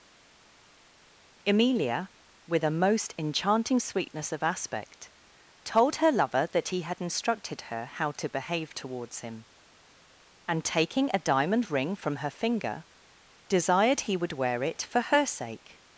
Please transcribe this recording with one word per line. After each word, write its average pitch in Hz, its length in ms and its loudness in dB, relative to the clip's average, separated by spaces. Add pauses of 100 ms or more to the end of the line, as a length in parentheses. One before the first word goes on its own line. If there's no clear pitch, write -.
(1500)
Emilia, 202 640 2 (360)
with 165 160 2
a 156 60 4
most 185 480 2
enchanting 208 600 0
sweetness - 520 -4
of 156 120 -4
aspect, - 680 -6 (540)
told 247 320 4
her 320 160 4
lover 151 420 2
that 165 160 0
he 180 140 -2
had 165 200 -6
instructed 196 640 -4
her 117 220 -8
how 151 260 -4
to 147 180 -6
behave 160 460 -6
towards 123 460 -8
him; 113 260 -12 (1000)
and 165 160 0
taking 214 500 2
a 196 60 0
diamond 165 500 2
ring 147 240 0
from 147 220 -4
her 139 140 -4
finger, 165 540 -4 (640)
desired 196 540 4
he 196 160 -2
would 165 160 -2
wear 127 320 0
it - 180 -4
for - 180 -2
her 285 240 2
sake. - 560 -8 (160)